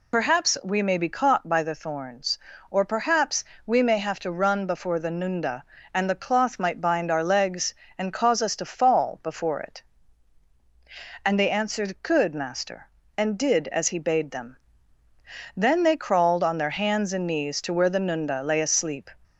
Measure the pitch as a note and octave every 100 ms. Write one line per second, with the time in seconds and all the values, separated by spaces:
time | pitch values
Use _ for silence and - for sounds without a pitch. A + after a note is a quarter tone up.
0 | _ A#3 A3+ E4+ E4+ - F#3 G#3 G3+ F3+
1 | E3 - C#4 B3+ E3 E3 D#3 D3+ D#3+ C#3+
2 | C3 A#2+ - - - - - G3 F#3+ A3
3 | D4 E4 C#4+ - - - - A#3+ B3 G#3+
4 | G3+ F#3+ F#3+ F3 G3 G3+ F#3 F3 F#3 E3+
5 | E3 E3+ F#3 F3+ D3+ B2+ - - - F#3+
6 | F#3+ F#3 - B3+ B3+ - F3 F3 E3+ E3+
7 | E3+ D#3+ E3 G3+ G3 F3+ - - - -
8 | F#3+ - A#3 A#3 A3 - E3+ - B3+ G#3
9 | B2 - D#3+ - E3 C#3+ - - _ _
10 | _ _ _ _ _ _ _ _ _ -
11 | - - G3+ G3+ G3+ G#3 G#3+ - G3+ F#3
12 | - E4 F#3 D3+ C3+ - - - - _
13 | _ - G#3+ G3+ C#4 F3+ - - D#3+ F3
14 | D#3 D#3+ D3+ C3 A#2+ - _ _ _ _
15 | _ _ - - - - A3 E4+ E4+ D#4+
16 | - F#3 E3+ F3 E3+ E3 D3+ D#3+ G#3 G#3+
17 | G3+ F#3+ F3 D#3 C#3+ C#3+ - F3 F3+ F#3+
18 | F#3+ D#3+ D3+ C3+ C#3 D#3 D#3 - E3 C#3
19 | - - _